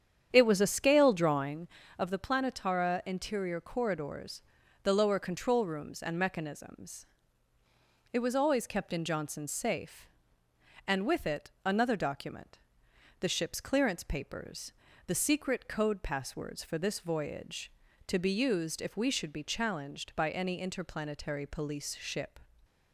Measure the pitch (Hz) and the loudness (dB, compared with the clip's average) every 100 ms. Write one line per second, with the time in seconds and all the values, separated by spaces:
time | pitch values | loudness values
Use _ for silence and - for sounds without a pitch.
0 | _ _ _ 247 226 196 202 - 269 294 | _ _ _ 8 8 6 4 4 6 8
1 | 277 180 165 143 139 151 170 - - - | 8 6 2 2 0 -6 -10 -16 -18 -6
2 | 185 185 - 262 262 - 190 180 180 180 | -4 -4 0 0 0 -2 -2 2 2 0
3 | - 185 - 208 185 170 - 254 233 165 | -2 -6 -4 -4 -2 -4 -4 -2 0 -2
4 | 147 - - - _ _ _ _ - 196 | -4 -8 -10 -14 _ _ _ _ 2 4
5 | 214 190 - 175 - 240 196 151 143 - | 4 2 -2 -4 2 2 2 -4 -8 -8
6 | 165 170 185 175 151 139 - - - - | -4 -2 -2 -2 -8 -10 -14 -16 -16 -16
7 | - _ _ _ _ _ _ _ _ _ | -18 _ _ _ _ _ _ _ _ _
8 | _ 247 247 262 294 262 - 202 - 170 | _ 0 2 4 4 4 0 -4 -2 -4
9 | 165 156 147 - 147 - 233 165 - - | 0 -2 -2 -6 -6 -2 -2 -2 -6 -18
10 | - _ _ _ _ _ _ - - 196 | -20 _ _ _ _ _ _ -12 -2 0
11 | 214 339 - 147 - _ 190 202 240 202 | 2 2 0 -4 -6 _ 0 2 4 2
12 | 139 143 151 - - - _ _ _ _ | 0 -2 -10 -12 -16 -20 _ _ _ _
13 | - _ 180 - 165 - - 269 262 175 | -20 _ -2 0 -2 -4 0 4 4 0
14 | - 147 - - - - - _ - - | -2 -4 -4 -10 -10 -12 -14 _ -20 -18
15 | - - - 294 - 240 - - 214 202 | -2 0 2 2 2 -4 -4 0 2 2
16 | - 139 127 - - - - 160 196 - | -2 -4 -6 -8 -8 -10 -6 -2 -2 -2
17 | 170 160 147 - - - - - - _ | -2 -2 -2 -8 -10 -10 -12 -18 -20 _
18 | - 185 185 196 269 185 160 - 170 - | -2 0 2 2 2 2 0 -4 -6 0
19 | 254 - 160 147 147 - 226 165 143 151 | 0 0 -4 -8 -6 -2 0 -2 -6 -10
20 | - - 156 180 185 180 185 180 165 160 | -8 -2 0 0 -2 -2 -4 -6 -8 -6
21 | 151 147 - 143 143 - 151 147 - - | -6 -6 -6 -6 -6 -6 -4 -4 -8 -8
22 | - 151 - - - _ _ _ _ | -6 -6 -6 -12 -20 _ _ _ _